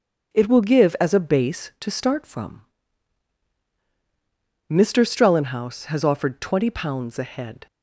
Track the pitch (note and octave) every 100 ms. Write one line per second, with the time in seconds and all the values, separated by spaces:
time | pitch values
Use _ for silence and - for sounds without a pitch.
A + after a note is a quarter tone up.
0 | _ _ _ A3 G#3 B3 G3 C4 F#3 -
1 | E3+ G3 D#3 C#3+ B2+ - - _ - -
2 | B3+ D4 - - G2+ - _ _ _ _
3 | _ _ _ _ _ _ _ _ _ _
4 | _ _ _ _ _ _ _ D#3 G#3+ -
5 | A#3 - A3 E3 C3+ B2+ B2 - - D3+
6 | D3+ C#3+ C#3 B2+ - F#3+ A#3 - D#3+ C3
7 | A#2+ C3 B2 - A#2+ A2+ - _